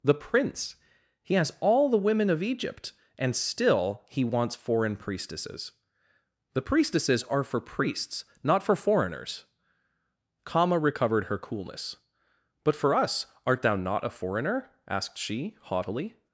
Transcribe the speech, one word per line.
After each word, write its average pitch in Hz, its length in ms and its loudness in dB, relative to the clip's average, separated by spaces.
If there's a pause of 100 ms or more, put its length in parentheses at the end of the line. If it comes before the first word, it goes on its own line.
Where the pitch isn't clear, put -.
The 143 100 6
prince! - 600 0 (480)
he - 120 0
has 170 260 2
all 254 300 4
the 233 80 4
women 208 320 2
of 160 120 2
Egypt, - 500 -6 (260)
and 127 180 0
still 107 720 0
he 131 160 -2
wants 120 320 0
foreign 113 400 0
priestesses. - 800 -10 (800)
The 131 80 -2
priestesses 160 640 0
are 139 200 -2
for 120 160 -4
priests, - 640 -4 (180)
not 180 220 2
for 202 120 4
foreigners." 95 720 -2 (960)
Kama 175 360 2
recovered 117 460 2
her 101 120 -4
coolness. - 600 -10 (680)
"But 147 120 2
for 143 180 2
us - 320 0 (200)
art 127 160 2
thou 107 140 4
not 95 280 -2
a 117 60 -4
foreigner?" 127 600 -4 (180)
asked - 300 -6
she, 139 440 -6
haughtily. 107 540 -4 (180)